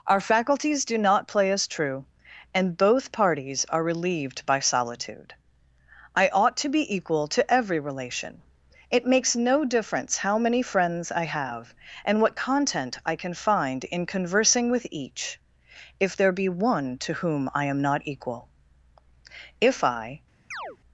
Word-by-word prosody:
Our 195 0 +4
faculties 275 +7 +2
do 230 - -1
not 205 -1 +3
play 200 -2 +2
us 195 0 +1
true, 135 -4 -4 0.5
and 185 -2 +1
both 220 +9 +3
parties 140 - 0
are 160 0 0
relieved 165 -5 -4
by 135 0 +3
solitude. 125 -2 -2 0.8
I 190 +1 +5
ought 235 +5 +3
to 295 - -1
be 295 -8 0
equal 160 -4 -2
to 155 - +1
every 210 -10 +2
relation. 135 -4 -8 0.5
It 245 0 +2
makes 260 0 +4
no 250 +5 +2
difference 240 -5 -1
how 205 +2 0
many 235 +2 +2
friends 175 -6 -1
I 170 -1 -1
have 120 -7 -6 0.3
and 210 +2 +2
what 220 - +2
content 265 - -1
I 160 - 0
can 175 +3 -8
find 165 -10 0
in 175 0 -4
conversing 210 +7 +3
with 245 -1 0
each, 140 -5 -8 0.6
if 195 -1 0
there 195 -1 +4
be 190 0 -1
one 175 - -1
to 165 - -4
whom 150 -7 -2
I 145 0 +1
am 140 0 -2
not 145 +2 0
equal. 125 - -9 1.1
If - - +3
I 120 +4 -2
180 Hz, 150 wpm, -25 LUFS, 140-225 Hz, 1.1 s, I